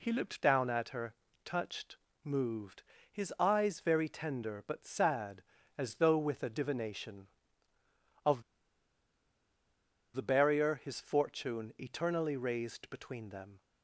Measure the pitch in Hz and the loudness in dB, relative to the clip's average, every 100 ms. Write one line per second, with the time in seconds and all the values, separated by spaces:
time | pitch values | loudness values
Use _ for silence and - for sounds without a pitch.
0 | - 233 - - 151 135 127 120 117 127 | -2 -2 -4 2 4 6 4 0 -2 -6
1 | 117 _ _ _ - 175 - - - - | -6 _ _ _ -4 -4 -4 -10 -12 -18
2 | _ _ 147 139 123 110 101 - _ - | _ _ -2 0 0 -2 -8 -14 _ -20
3 | - - 196 - 180 208 208 175 - 160 | -14 -6 -6 2 4 4 2 0 2 2
4 | 160 - 160 131 110 104 - - - - | 2 -4 -4 -2 -4 -6 -8 -10 -8 2
5 | 175 127 104 98 _ _ _ - 127 - | 2 2 -4 -10 _ _ _ -8 -6 4
6 | 165 160 151 135 123 117 135 131 110 101 | 4 6 2 -2 -4 -2 -2 -2 -4 -6
7 | - 101 95 _ _ _ _ _ _ _ | -10 -12 -18 _ _ _ _ _ _ _
8 | _ _ 151 131 - _ _ _ _ _ | _ _ 2 2 -2 _ _ _ _ _
9 | _ _ _ _ _ _ _ _ _ _ | _ _ _ _ _ _ _ _ _ _
10 | _ 131 107 135 147 147 151 143 - - | _ -6 2 4 6 4 2 -2 -8 -10
11 | - 147 143 - 135 113 110 - 131 - | 0 2 2 -4 -4 -4 -8 -10 -12 -4
12 | 170 170 156 139 123 120 117 - - - | -2 0 -2 -2 -2 -2 -4 -8 -14 -14
13 | - 123 107 98 98 98 _ _ | -10 -10 -10 -12 -14 -18 _ _